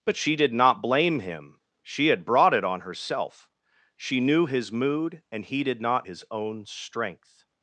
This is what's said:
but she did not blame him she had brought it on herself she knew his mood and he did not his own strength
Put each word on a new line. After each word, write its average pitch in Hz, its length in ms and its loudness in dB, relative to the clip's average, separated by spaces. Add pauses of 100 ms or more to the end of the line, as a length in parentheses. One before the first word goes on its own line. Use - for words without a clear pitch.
but 104 120 0
she 156 180 0
did 143 180 2
not 123 280 6
blame 143 380 2
him 82 400 -10 (240)
she - 240 -2
had 104 180 2
brought 139 300 6
it 101 80 2
on 92 180 -2
herself 90 680 -8 (480)
she - 240 -4
knew 147 280 4
his 127 240 -4
mood 147 500 -4 (100)
and 107 140 -8
he 135 180 -6
did 127 160 -2
not 117 280 -2
his 90 280 -14
own 110 360 -8
strength - 800 -10 (180)